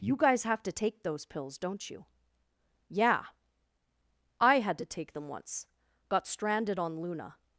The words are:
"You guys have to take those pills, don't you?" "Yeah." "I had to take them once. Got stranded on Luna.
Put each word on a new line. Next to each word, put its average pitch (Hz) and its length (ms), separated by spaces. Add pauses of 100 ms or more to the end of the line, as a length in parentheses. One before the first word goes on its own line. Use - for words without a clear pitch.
"You 233 120
guys 262 280
have 220 200
to 190 80
take - 340
those 151 220
pills, 139 320
don't - 320
you?" - 160 (800)
"Yeah." 208 380 (1120)
"I 254 200
had 196 180
to - 80
take - 280
them 147 140
once. - 400 (420)
Got 190 180
stranded 208 500
on 165 220
Luna. 160 380 (220)